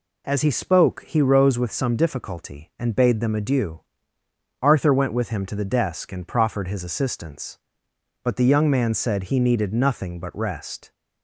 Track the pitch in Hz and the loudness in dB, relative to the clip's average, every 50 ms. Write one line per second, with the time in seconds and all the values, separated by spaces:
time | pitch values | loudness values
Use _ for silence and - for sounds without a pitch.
0 | _ _ _ _ _ - 143 135 - 151 131 - - _ 185 185 170 123 - - | _ _ _ _ _ -4 -2 0 0 0 -2 -2 -2 _ 4 4 4 4 2 -4
1 | - - - 156 143 131 135 135 139 139 127 120 123 113 - - 139 120 120 113 | -18 -2 0 2 4 4 6 6 6 4 4 2 -2 -4 -2 -2 -2 -2 0 0
2 | 160 160 - 131 - - 92 82 - - 73 71 76 _ _ - 117 120 104 - | 0 -2 -2 -6 -8 -8 -10 -10 -10 -12 -14 -14 -14 _ _ -4 -4 -2 2 2
3 | 127 123 120 107 110 110 107 110 101 104 139 135 104 85 80 78 _ _ _ _ | 4 4 2 2 0 -2 -2 -2 -2 -2 -2 -2 -2 -4 -6 -12 _ _ _ _
4 | _ _ _ _ _ _ _ _ _ _ _ _ - 143 156 147 - 151 135 131 | _ _ _ _ _ _ _ _ _ _ _ _ 2 4 4 4 4 2 2 2
5 | 139 104 92 123 120 - 113 101 95 - 104 101 101 98 123 123 110 87 80 - | 0 0 0 -2 -2 -2 -2 -4 -4 -4 -4 -4 -4 -2 0 0 0 -2 -4 -8
6 | - - 95 92 87 - - 123 113 107 - 104 95 90 104 95 87 85 - - | -12 -10 -8 -10 -8 -4 0 0 0 0 0 -4 -4 -4 -6 -6 -6 -8 -4 -4
7 | 139 127 - - 90 78 71 - - - - _ _ _ _ _ _ _ _ _ | -4 -4 -4 -8 -10 -12 -12 -12 -14 -16 -16 _ _ _ _ _ _ _ _ _
8 | _ _ _ _ _ 123 113 - 127 127 139 147 156 151 139 127 120 113 110 - | _ _ _ _ _ -4 0 2 2 4 4 4 4 2 2 2 0 0 -2 -2
9 | - 120 104 98 95 - 135 131 123 123 120 104 107 92 104 117 131 139 123 - | -2 -2 -2 -2 -2 -2 0 0 2 2 2 0 0 -2 0 0 0 0 -2 -2
10 | - 87 87 85 87 87 - 98 110 104 85 71 - - - - - - _ _ | -6 -8 -8 -8 -10 -10 -6 -4 -4 -4 -4 -6 -10 -14 -16 -16 -18 -20 _ _
11 | _ _ _ _ | _ _ _ _